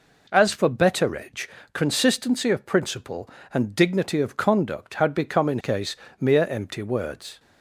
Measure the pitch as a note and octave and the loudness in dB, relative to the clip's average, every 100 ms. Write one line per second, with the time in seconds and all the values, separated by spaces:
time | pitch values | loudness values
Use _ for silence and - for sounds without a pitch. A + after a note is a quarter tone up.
0 | _ _ _ F#3+ G#3 - E3+ B2+ F3+ - | _ _ _ 4 4 4 0 4 2 4
1 | D3 D2+ - - - - - - D3+ - | -2 -2 -12 -14 -14 -16 -14 -4 -2 2
2 | B3+ - B3 B3 B3 F3 - F#3 - - | 2 2 -2 -2 0 -2 0 0 0 -10
3 | - F2 A2 - - C3 A2 G#2 F3 F#3+ | -10 -12 -12 -18 -6 -2 -2 2 2 2
4 | - D#3 C3+ - - G#3+ D3 - - - | -2 -2 -2 0 2 2 0 -6 -10 -2
5 | D#3 D3 D3+ E3+ D3+ B2+ - G2+ G2+ - | 0 0 -2 0 0 -2 -2 -4 -4 -10
6 | - _ C3 C#3+ E3+ A#2+ G2 - G#2 A#2+ | -18 _ 2 4 2 -4 -8 -10 -6 -4
7 | D#2 C#2+ - - _ _ | -6 -10 -16 -20 _ _